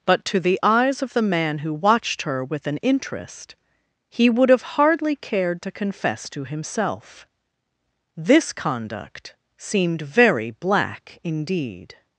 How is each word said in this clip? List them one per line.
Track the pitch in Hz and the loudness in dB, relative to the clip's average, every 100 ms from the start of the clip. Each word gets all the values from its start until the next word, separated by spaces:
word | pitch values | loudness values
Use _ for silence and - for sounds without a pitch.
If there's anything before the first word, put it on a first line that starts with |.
But | - 185 | 4 2
to | - 196 | 2 0
the | 170 196 | 0 2
eyes | 196 226 262 269 | 2 2 2 -2
of | 254 | -4
the | 240 | -2
man | 214 170 160 151 | 0 0 -2 -4
who | 156 | -6
watched | 151 202 226 - - | 0 2 2 0 -6
her | 160 131 | -4 -4
with | 131 151 - | -4 -6 -4
an | 147 | -2
interest | 254 269 - 98 - - - - _ _ _ _ _ | 0 0 -2 -10 -12 -18 -20 -20 _ _ _ _ _
he | - 240 | 2 4
would | 233 254 | 6 6
have | 254 - - | 4 2 2
hardly | 302 330 302 | 4 4 -2
cared | 294 - 202 180 175 | -4 -4 -2 -2 -4
to | 196 | -8
confess | - 202 - 143 110 - | -4 -6 -2 -4 -4 -10
to | 147 | -10
himself, | 135 151 156 - 185 101 - - - _ _ _ _ _ _ _ _ - | -8 -8 -6 -4 -4 -4 -12 -20 -20 _ _ _ _ _ _ _ _ -8
this | 165 302 - | 4 4 4
conduct | - 160 123 107 107 - - - _ _ _ | -6 -6 -4 -6 -10 -10 -16 -20 _ _ _
seemed | - 208 175 165 | -4 0 0 -2
very | 147 185 240 131 113 | -2 4 4 4 -4
black | 113 180 196 101 101 - - | -6 0 0 0 -8 -18 -10
indeed. | 170 156 151 185 127 90 90 - _ | -6 -4 -2 -4 -4 -8 -18 -20 _